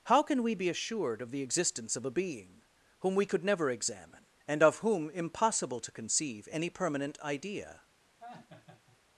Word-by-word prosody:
How 255 +6 +7
can 295 -4 +1
we 230 -1 +1
be 185 -4 0
assured 165 - -2
of 125 - -8
the 140 -1 -4
existence 125 - +1
of - - -7
a 135 - -3
being, 120 - -5 0.4
whom 190 +1 0
we 200 0 +4
could 195 -3 -1
never 200 -8 +2
examine, 120 - -4 0.2
and 150 +2 +3
of 155 - +9
whom 195 -8 0
impossible 170 - 0
to - - -7
conceive 110 -1 -1
any 165 +2 -2
permanent 145 -6 -3
idea? 150 +7 -7
160 Hz, 165 wpm, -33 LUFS, 135-200 Hz, 0.4 s, of